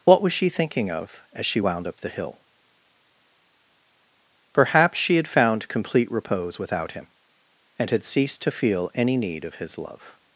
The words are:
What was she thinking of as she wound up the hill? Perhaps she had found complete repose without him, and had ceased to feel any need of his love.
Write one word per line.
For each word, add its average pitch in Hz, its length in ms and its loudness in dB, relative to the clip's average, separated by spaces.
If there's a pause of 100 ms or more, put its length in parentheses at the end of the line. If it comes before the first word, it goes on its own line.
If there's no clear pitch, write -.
What 185 180 8
was 190 120 0
she 180 160 0
thinking 135 400 -2
of 85 320 -8 (120)
as 110 120 -8
she - 160 0
wound 87 300 -2
up - 140 -10
the - 80 -8
hill? - 320 -8 (2000)
Perhaps 160 440 4
she 175 200 2
had 160 100 0
found 113 420 2
complete 117 420 0
repose 92 480 -4
without 85 340 -4
him, - 140 -14 (720)
and 113 140 -2
had 110 140 0
ceased - 380 0
to - 80 0
feel 92 440 0
any 127 220 0
need 85 280 -4
of 80 100 -12
his - 220 -10
love. - 400 -14 (180)